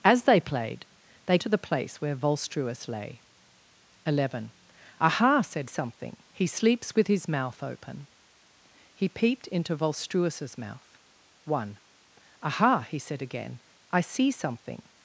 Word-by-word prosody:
As 240 +1 +8
they 245 -7 +9
played 125 -8 -5 0.4
they 180 - +7
to 175 - -4
the 215 -2 +3
place - - -4
where 145 -1 -2
Volstruis 145 -3 -2
lay. 105 -3 -9 0.8
Eleven' 135 -7 0 0.5
Aha!' 245 - +6
said 145 -6 -5
something,' 125 -1 -8
he 185 - 0
sleeps 225 +7 +2
with 220 -2 +4
his 195 -4 +2
mouth 130 -6 -3
open.' 70 - -11 0.9
"He 195 - 0
peeped 235 +7 0
into 170 -2 -2
Volstruis's 155 -1 -1
mouth. 110 -5 -13 0.4
One 110 -10 -3 0.6
Aha!' - - +4
he 150 - -5
said 145 +1 -7
again,' 60 - -9 0.3
I 180 0 +5
see 265 +9 +2
something.' 125 - -7
155 Hz, 130 wpm, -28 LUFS, 125-190 Hz, 0.9 s, they